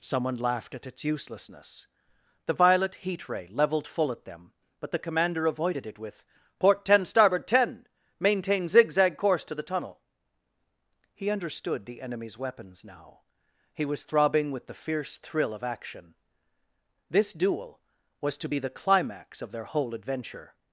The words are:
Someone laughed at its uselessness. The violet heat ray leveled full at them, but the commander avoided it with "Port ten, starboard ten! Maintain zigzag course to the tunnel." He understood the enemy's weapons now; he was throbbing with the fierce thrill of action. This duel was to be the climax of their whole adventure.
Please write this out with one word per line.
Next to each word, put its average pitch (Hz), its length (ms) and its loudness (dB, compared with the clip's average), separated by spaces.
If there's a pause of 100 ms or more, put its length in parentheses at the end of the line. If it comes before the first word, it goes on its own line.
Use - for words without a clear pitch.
Someone 127 320 -2
laughed 120 380 -4
at 131 140 -10
its - 180 -8
uselessness. 117 800 -6 (640)
The 160 80 0
violet 185 400 4
heat - 340 -8
ray 98 180 -6
leveled 147 400 0
full 151 240 0
at - 140 -10
them, 87 260 -14 (280)
but 143 100 -8
the 160 100 -2
commander 165 460 -2
avoided 151 400 0
it 107 140 -10
with 107 260 -12 (320)
"Port 196 260 4
ten, 196 220 6
starboard 180 420 4
ten! 202 380 2 (340)
Maintain 190 480 2
zigzag 185 480 6
course 190 280 2
to - 100 -8
the 147 100 -6
tunnel." 151 380 -8 (1120)
He 196 160 -4
understood 165 560 -4
the 120 160 -12
enemy's 117 360 -8
weapons 107 460 -8
now; 80 380 -20 (540)
he 151 100 -2
was 143 160 -2
throbbing 151 480 2
with 135 160 -6
the 113 80 -12
fierce 156 440 -4
thrill 139 360 -2
of 104 80 -8
action. 107 540 -8 (960)
This 202 200 2
duel 147 480 -2 (420)
was 143 160 -2
to 151 120 -4
be 139 140 -2
the 131 100 -4
climax 139 720 0
of 110 100 -10
their 110 140 -8
whole 127 280 -2
adventure. 110 640 -8 (180)